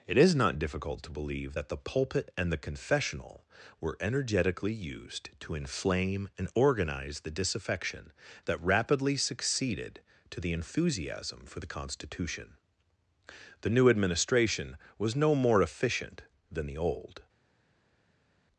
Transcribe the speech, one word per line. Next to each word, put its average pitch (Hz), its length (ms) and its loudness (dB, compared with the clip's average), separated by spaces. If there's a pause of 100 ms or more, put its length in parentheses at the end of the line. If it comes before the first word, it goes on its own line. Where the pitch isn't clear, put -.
It 92 100 2
is 180 160 8
not 104 240 4
difficult 76 460 -4
to - 80 -14
believe 71 440 -6
that - 160 -6
the 78 80 -4
pulpit - 600 -2
and 87 160 0
the 80 40 0
confessional 76 880 -4 (360)
were 78 200 -4
energetically 104 720 0
used 69 580 -10 (100)
to - 140 -8
inflame 95 760 0 (100)
and 92 160 -4
organize 80 680 2
the 78 100 -10
disaffection - 840 -4 (320)
that 82 180 -2
rapidly 131 540 2
succeeded 90 840 -4 (300)
to - 80 -8
the 85 140 -2
enthusiasm 80 920 -4
for - 120 -12
the - 80 -10
Constitution. - 880 -8 (1040)
The 101 100 0
new 127 180 8
administration 98 880 2 (220)
was 113 180 0
no 151 180 4
more 120 280 6
efficient - 600 -2 (280)
than 76 160 -4
the 71 120 -8
old. - 460 -4 (1400)